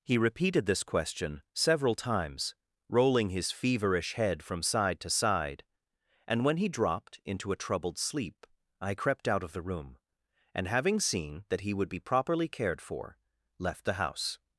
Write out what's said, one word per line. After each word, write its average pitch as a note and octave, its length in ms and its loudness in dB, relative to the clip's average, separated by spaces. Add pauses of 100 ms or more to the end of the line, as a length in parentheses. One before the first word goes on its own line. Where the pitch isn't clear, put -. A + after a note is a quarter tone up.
He B2 140 4
repeated C3+ 480 2
this F#2 180 2
question D#2+ 580 -2 (120)
several C#3 420 2
times, E2 600 -2 (340)
rolling A#2+ 400 6
his F2+ 220 -2
feverish G2+ 640 2
head F#2 300 0
from F2 180 -4
side F#2+ 380 2
to F2+ 100 -10
side, E2 540 0 (640)
and A#2 160 2
when D3+ 140 2
he G3+ 100 2
dropped G#2 580 -2
into G2 260 -4
a F#2 40 2
troubled F2+ 420 -4
sleep. - 480 -6 (380)
I F#2+ 120 -2
crept - 340 -2
out G2 160 2
of E2 80 -10
the F2+ 100 -8
room, D#2+ 360 -8 (560)
and, F#2 120 -2
having C#3+ 340 0
seen D#2 500 -4
that F2+ 100 0
he G2+ 140 -4
would G2 160 0
be F2+ 100 -6
properly E3 480 0
cared F#2 320 -2
for, - 380 -10 (400)
left F2+ 260 -4
the G2+ 100 -2
house. - 460 -4 (180)